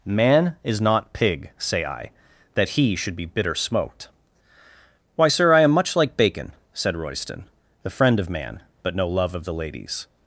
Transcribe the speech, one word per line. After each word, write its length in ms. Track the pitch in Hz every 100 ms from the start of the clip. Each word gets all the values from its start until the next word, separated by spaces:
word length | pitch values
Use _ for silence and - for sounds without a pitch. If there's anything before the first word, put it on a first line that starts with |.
Man 500 | - 104 120 151 175 156
is 160 | - 107
not 340 | 107 110 -
pig, 360 | - 110 78 - _
say 260 | - 92
I, 280 | 73 62 58 _ _ _ _
that 160 | - 98
he 260 | - 131
should 200 | 90 -
be 100 | 92
bitter 300 | 82 - 92
smoked." 540 | 80 - 113 73 _ - _ _ _ _ _ _ _ _ _ _
"Why, 140 | - 160
sir, 260 | - 175
I 80 | 160
am 100 | 151
much 240 | 156 185 175
like 200 | 151 -
bacon," 360 | 107 82 65 - _
said 220 | - 101 82
Royston. 500 | 78 67 - - - _ _ _
"The 60 | 95
friend 300 | - 131 110
of 100 | 87
man, 320 | 82 62 57 _ _
but 140 | 92 87
no 120 | 90
love 260 | 90 90 87
of 80 |
the 100 | 87
ladies." 540 | 80 78 62 50 - - _